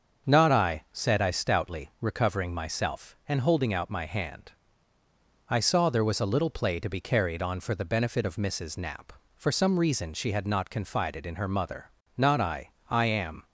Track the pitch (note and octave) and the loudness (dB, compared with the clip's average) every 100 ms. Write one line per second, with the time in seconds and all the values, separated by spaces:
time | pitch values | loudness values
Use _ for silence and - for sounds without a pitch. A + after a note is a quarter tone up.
0 | _ _ C#3 D3 D#3+ B2+ F#2 D#2 _ - | _ _ 4 6 8 6 4 -2 _ -4
1 | - G#2 F#2+ - - F#2+ D#2+ E2 - _ | 2 2 2 0 2 0 0 -8 -10 _
2 | A2+ - A2+ G2 F2 F2 D#2+ - E2+ C#2 | -6 0 0 0 -4 -4 -6 -4 -4 -4
3 | - - - C#3 C3 E3 B2+ F#2+ G#2+ G2 | -14 -20 -4 0 2 2 2 -2 -4 -6
4 | D#2+ G#2+ E2 - - _ _ _ _ _ | -4 -6 -6 -10 -20 _ _ _ _ _
5 | _ _ _ _ _ A#2+ - F3+ E3+ A#2 | _ _ _ _ _ 0 2 4 4 4
6 | A2 G#2+ G2 A#2+ E3 - G#2+ E2+ G#2 F#2+ | 2 2 0 2 0 0 -2 0 -4 -6
7 | - A#2+ F#2 E2 F2+ F#2 - G2+ F2+ A2+ | 0 2 2 -2 -4 -4 -4 -4 0 0
8 | A#2 C3 G2+ F#2+ G2+ - E2 - E2+ - | 0 -2 -4 -2 -4 -4 -8 -6 -8 -10
9 | - - _ _ D3+ - F#3+ F3+ E3+ C3 | -16 -20 _ _ -2 2 2 4 2 0
10 | E2 D#2+ A#2+ G#2 G2 G2+ F2+ A2 F#2+ - | -4 -4 -2 -2 0 -2 -2 -6 -4 -2
11 | A#2 D#2+ E2+ E2 G2 G2 F2 - - _ | -2 -4 -8 -4 -2 -2 -2 -6 -14 _
12 | _ - C3+ C#3+ F#2 D2 - _ _ A#2 | _ 0 0 2 0 -4 -10 _ _ 0
13 | A2+ G#2+ E2+ D2+ - | 2 0 -2 -8 -18